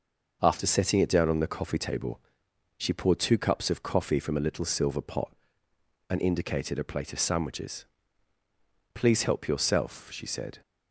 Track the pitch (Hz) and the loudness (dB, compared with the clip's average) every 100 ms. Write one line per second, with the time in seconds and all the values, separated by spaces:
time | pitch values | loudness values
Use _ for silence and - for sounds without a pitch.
0 | _ _ _ _ 85 - - - 95 101 | _ _ _ _ 2 4 0 2 4 2
1 | 85 87 80 80 78 - 85 78 - 62 | 4 4 4 2 0 -2 -4 -4 -2 -4
2 | 60 57 _ _ _ _ _ _ - - | -6 -8 _ _ _ _ _ _ -4 0
3 | 95 85 - 113 - - - 85 - 92 | 2 2 4 2 2 0 -2 -4 0 -2
4 | - 73 - 73 76 - 82 - 71 69 | 2 -2 0 -2 -2 -2 -6 0 0 -2
5 | - - - _ _ _ _ _ _ _ | -4 -6 -6 _ _ _ _ _ _ _
6 | _ 92 92 87 - 71 69 71 73 73 | _ 0 2 0 -2 -4 -2 -6 -4 -6
7 | 69 - - 82 73 - - - - _ | -6 -4 0 0 0 -6 -10 -12 -16 _
8 | _ _ _ _ _ _ _ _ _ - | _ _ _ _ _ _ _ _ _ 2
9 | 120 110 - - - 71 - 92 58 - | 4 4 2 -2 -2 -2 2 0 0 -10
10 | - - - - 52 - _ _ _ | -16 -14 -10 -8 -10 -12 _ _ _